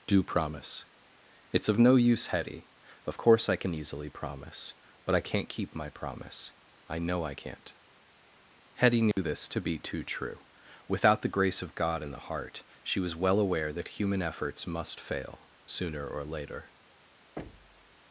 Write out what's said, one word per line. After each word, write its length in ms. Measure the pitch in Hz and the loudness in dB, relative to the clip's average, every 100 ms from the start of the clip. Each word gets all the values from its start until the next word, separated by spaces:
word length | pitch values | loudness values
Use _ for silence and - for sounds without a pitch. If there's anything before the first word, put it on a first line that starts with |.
| - | 4
Do 160 | 98 | 4
promise." 600 | 90 87 76 73 - - - - - - - - - | 4 -2 -2 -6 -6 -8 -8 -20 -20 -20 -20 -20 -2
"It's 180 | - - | 0 2
of 80 | 104 | 6
no 180 | 120 | 8
use, 320 | 131 120 113 - | 8 6 4 2
Hetty. 420 | 87 80 82 - - - - | 0 -4 -10 -14 -20 -20 -10
Of 120 | - - | -8 2
course 300 | - 113 - | 6 8 6
I 80 | |
can 200 | 92 95 | 0 0
easily 340 | 80 73 73 76 | -2 -4 -4 -8
promise, 640 | - 71 69 - - - - - - | -8 -8 -8 -10 -8 -8 -8 -20 -8
but 80 | - | 0
I 80 | 90 | 0
can't 280 | - 104 - | 2 -4 -4
keep 260 | - 98 | -6 -6
my 160 | 82 73 | -6 -10
promise. 640 | - 71 64 55 - - - - - - | -8 -8 -8 -10 -8 -8 -10 -20 -20 -8
I 100 | 80 | -4
know 260 | 85 90 | 0 0
I 100 | 78 | -2
can't." 420 | 78 - - - - - - _ - - - - - - - | -6 -10 -12 -18 -20 -20 -20 _ -20 -20 -20 -20 -20 -20 2
Hetty 260 | 123 117 | 4 6
knew 220 | 110 101 | 2 2
this 260 | 78 73 - | -2 -2 -2
to 140 | 110 | -2
be 180 | 87 80 | -2 -4
too 240 | - 82 | -6 -6
true. 420 | 73 - 64 - - - - - - | -6 -6 -8 -8 -18 -20 -20 -20 -4
Without 340 | 95 110 107 | 4 4 4
the 120 | 104 | 0
grace 280 | 98 95 - | 2 2 2
of 140 | 87 | -2
God 280 | - 82 80 | -2 -2 -2
in 80 | 73 | -6
the 160 | 69 - | -10 -8
heart, 360 | 78 65 - - - | -6 -6 -12 -18 -14
she 160 | - 98 | -4 -2
was 160 | 87 | -2
well 240 | 82 95 101 | 0 2 4
aware 340 | 98 82 78 | 2 0 -2
that 260 | 78 - - | -4 -8 -2
human 220 | 101 98 | 0 0
efforts 460 | 85 - 73 - - | -2 -4 -6 -4 -4
must 320 | 82 82 - | -4 -4 -6
fail, 480 | - 71 - - - - | -6 -6 -6 -14 -20 -18
sooner 420 | - - 87 73 71 | -6 -4 -4 -4 -6
or 180 | 73 | -6
later. 480 | 71 76 71 - - - - - - - - - - - - - - - - | -6 -6 -8 -10 -12 -20 -20 -20 -20 -20 -16 -14 -14 -18 -20 -20 -20 -20 -20